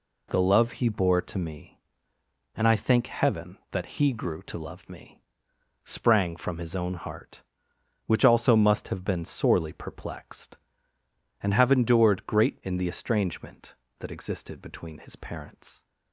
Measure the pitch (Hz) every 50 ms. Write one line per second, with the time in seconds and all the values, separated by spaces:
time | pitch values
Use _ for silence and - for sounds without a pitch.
0 | _ _ _ _ _ _ - 95 92 92 95 110 117 117 - - 123 117 107 -
1 | 95 92 90 87 - - - 98 87 82 78 76 78 - _ _ _ _ _ _
2 | _ _ _ _ _ _ _ _ _ _ _ - 113 113 113 110 - - 127 123
3 | 117 - - - - 143 101 82 85 90 90 _ _ _ - 92 87 - - -
4 | 143 143 123 107 90 87 78 80 - - - 85 78 80 82 - - - 92 85
5 | 82 - - _ _ _ _ _ _ _ _ _ _ _ _ _ _ - - -
6 | _ 120 113 104 92 87 82 - - 92 87 85 85 80 87 92 87 90 92 85
7 | - 82 78 - - _ - - _ _ _ _ _ _ _ _ _ _ _ _
8 | _ - 110 - - 123 117 117 - - 117 107 104 104 104 - - - 104 95
9 | 92 - 92 85 85 - - - - 123 110 90 80 78 78 - - - - -
10 | - 82 73 67 - _ - - - - - _ _ _ _ _ _ _ _ _
11 | _ _ _ _ _ _ _ _ - 104 101 113 127 123 135 131 120 113 123 113
12 | 113 107 98 95 _ - 110 107 107 - - _ _ 95 92 90 92 87 - -
13 | - - 117 107 98 90 - - - 71 - _ - - - _ _ _ _ _
14 | - 82 82 85 - - 95 - - - 80 76 - 82 - - - 80 78 -
15 | - - - - - - - 78 73 - - _ - - - - _ _ _ _
16 | _ _